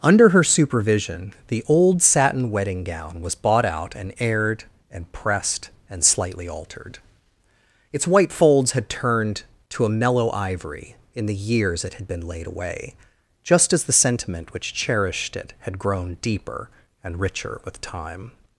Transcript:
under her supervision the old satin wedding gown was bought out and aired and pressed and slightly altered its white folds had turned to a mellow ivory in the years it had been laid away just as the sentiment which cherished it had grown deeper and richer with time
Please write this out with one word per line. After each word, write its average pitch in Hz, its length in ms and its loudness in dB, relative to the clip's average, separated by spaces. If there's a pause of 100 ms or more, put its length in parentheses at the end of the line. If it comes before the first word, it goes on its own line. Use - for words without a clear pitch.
under 214 260 8
her 175 140 6
supervision 107 880 0 (160)
the 113 180 -4
old 180 340 4
satin 135 480 2
wedding 98 340 -4
gown 82 380 -10
was 85 140 -6
bought 113 300 2
out 82 280 -4
and 95 260 -10
aired 110 440 -2 (280)
and 85 200 -12
pressed - 580 -4 (220)
and 90 120 -4
slightly 87 460 0
altered 80 480 -14 (960)
its 147 140 -4
white 180 240 4
folds 139 400 6
had 117 180 -2
turned 110 540 -2 (260)
to - 160 0
a 107 40 2
mellow 117 420 2
ivory 92 640 -8 (180)
in 110 140 -4
the 107 80 -2
years 98 500 -2
it - 100 -10
had 92 120 -12
been 85 200 -8
laid 85 200 -10
away 87 480 -8 (500)
just 175 300 4
as 165 100 2
the - 80 -4
sentiment 98 600 0
which - 200 -8
cherished - 600 -2
it - 240 -10
had 95 180 -10
grown 92 440 -4
deeper - 480 -6 (340)
and 87 160 -8
richer - 460 -6
with - 160 -14
time 87 500 -12 (260)